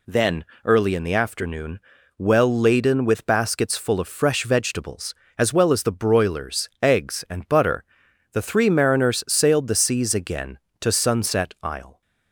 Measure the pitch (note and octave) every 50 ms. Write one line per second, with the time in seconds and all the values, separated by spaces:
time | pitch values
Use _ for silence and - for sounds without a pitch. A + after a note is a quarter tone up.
0 | _ - F#2 A#2 A2+ G2+ E2+ D#2+ D#2 _ - _ _ - A2+ A2 G2+ G2 F#2 E2+
1 | E2 E2+ F#2 A2 A#2 A2+ - - F#2+ E2+ E2 D#2 D#2 D#2 E2+ G2+ _ _ _ _
2 | _ _ _ - F#2+ G2+ A2 A2+ B2 B2 A#2+ A#2 A2+ A2+ A#2+ B2 A#2 C3+ C3 C3+
3 | B2+ A2 A2 - _ - A2 G#2+ A2+ - - - A#2 - - - - - A2 F#2
4 | F2+ - - - D3 C#3+ B2+ - - A2+ B2+ B2 A2+ - - G#2+ D#2 D2 B1+ -
5 | - - - _ _ _ _ - A#2+ A2 C#3 F3 F3+ E3+ C#3 A2 - A2+ F#2 F2+
6 | A2+ A2 A2 A2+ G#2+ G2 E2 D2 C2 C2+ - - - - _ _ - C#3 C3+ G2
7 | C#2+ C2+ - - - _ F2+ F2+ - _ D3 D#3 B2 F2+ B1+ - _ _ _ _
8 | _ _ _ _ _ _ _ A2 - - - G#3+ A#3 G#3+ F3 D3+ C#3 C3+ C3+ C3+
9 | B2+ B2 A#2 - - - - - - D3+ D#3 D3+ C#3 A#2 A2 - - - B2+ B2
10 | B2 A2 - G2+ F2 - E2+ C#2+ C2+ C2+ C2 - _ _ _ _ - A#2+ G2+ -
11 | - B2 A#2 A#2 G#2+ - - G2 F2+ - - _ - D#2+ D2+ C2+ B1+ C2+ C2+ _
12 | _ _ _ _ _ _